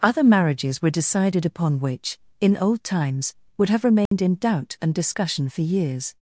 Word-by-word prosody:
Other 240 Hz, +9 st, +4 dB
marriages 150 Hz, -, +4 dB
were 165 Hz, -, +3 dB
decided 180 Hz, +3 st, +1 dB
upon, 165 Hz, -4 st, -1 dB
which, 130 Hz, -2 st, -5 dB, 0.2 s
in 200 Hz, 0 st, +4 dB
old 215 Hz, +5 st, 0 dB
times, 140 Hz, -7 st, -2 dB, 0.2 s
would 200 Hz, -1 st, +2 dB
have 230 Hz, +2 st, +1 dB
remained 210 Hz, -5 st, +3 dB
in 185 Hz, -1 st, +2 dB
doubt 185 Hz, -, -2 dB
and 160 Hz, -1 st, -1 dB
discussion 165 Hz, -4 st, -1 dB
for 135 Hz, +6 st, -6 dB
years. 160 Hz, -7 st, -2 dB
175 Hz, 170 wpm, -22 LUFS, 145-205 Hz, 0.2 s, Other